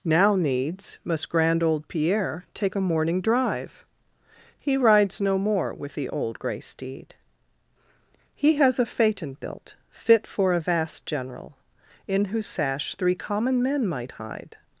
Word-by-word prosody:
Now 185 +5 +5
needs 155 +2 -2
must 165 -3 -2
grand 165 0 +2
old 160 -2 +1
Pierre 180 +2 -1
take 195 -2 -1
a 200 - -1
morning 165 0 +1
drive; 240 +5 -1 0.7
he 275 -2 0
rides 210 -6 +5
no 195 -1 +2
more 195 -2 0
with 145 - -9
the 145 -4 -4
old 115 - -4
gray - - -4
steed. 65 - -10 1.2
He 300 +2 +3
has 265 -4 +4
a 245 - +4
phaeton 205 - 0
built, - - -11 0.2
fit 230 -1 +4
for 190 -2 +1
a 175 - +2
vast 165 -1 -1
General, 130 -1 -6 0.5
in 195 +1 +1
whose 215 +2 0
sash 140 -2 -1
three 180 -2 +2
common 225 +7 -1
men 265 0 +1
might 130 -9 -4
hide. 110 0 -11
185 Hz, 150 wpm, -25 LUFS, 160-215 Hz, 1.2 s, Now